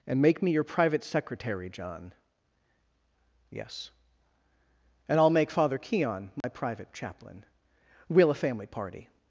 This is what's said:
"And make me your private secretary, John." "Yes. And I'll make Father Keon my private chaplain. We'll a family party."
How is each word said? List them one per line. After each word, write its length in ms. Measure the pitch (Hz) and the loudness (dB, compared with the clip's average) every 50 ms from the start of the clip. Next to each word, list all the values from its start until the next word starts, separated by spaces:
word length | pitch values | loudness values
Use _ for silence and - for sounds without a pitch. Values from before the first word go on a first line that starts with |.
| _ | _
"And 140 | - 131 135 | -2 2 6
make 200 | 143 156 165 - | 6 6 6 4
me 100 | 202 180 | 0 0
your 120 | 160 151 147 | 2 0 -2
private 400 | - - - 170 160 151 147 - | 0 2 2 2 2 2 -2 -4
secretary, 640 | - - 156 - - 123 - - 117 101 92 90 92 | -2 -4 -4 -2 -4 -12 -8 -6 -6 -6 -6 -8 -10
John." 440 | 92 - 90 90 85 80 85 92 - _ _ _ _ _ _ _ _ _ _ _ _ _ _ _ _ _ _ _ _ _ _ _ _ _ _ _ | -10 -10 -10 -10 -10 -10 -14 -16 -18 _ _ _ _ _ _ _ _ _ _ _ _ _ _ _ _ _ _ _ _ _ _ _ _ _ _ _
"Yes. 420 | 113 110 107 - - - - - _ _ _ _ _ _ _ _ _ _ _ _ _ _ _ _ _ _ _ _ _ _ _ | -12 -12 -12 -12 -14 -16 -16 -18 _ _ _ _ _ _ _ _ _ _ _ _ _ _ _ _ _ _ _ _ _ _ _
And 120 | - 147 160 | 0 4 6
I'll 100 | 156 160 | 6 6
make 220 | 165 160 156 151 | 6 4 2 2
Father 260 | - 175 156 143 131 | 2 2 2 2 0
Keon 540 | 131 - - 233 196 151 117 101 95 101 101 - | -4 -4 -2 -2 0 0 -2 -2 -6 -8 -10 -10
my 140 | 139 - 127 | -8 -8 -8
private 420 | - - 139 123 110 101 92 - | -8 -6 -6 -6 -6 -8 -12 -16
chaplain. 540 | - - - 101 92 _ - 104 - 98 - _ _ _ _ _ _ _ _ _ - - - _ | -14 -12 -12 -12 -12 _ -20 -20 -20 -20 -20 _ _ _ _ _ _ _ _ _ -20 -20 -8 _
We'll 220 | 165 180 180 151 | 6 6 6 6
a 40 | 143 | 4
family 300 | - - 139 123 107 98 | 0 -2 -2 -2 -4 -8
party." 460 | - - 120 101 92 92 92 - _ _ _ _ _ | -10 -8 -8 -8 -8 -10 -14 -16 _ _ _ _ _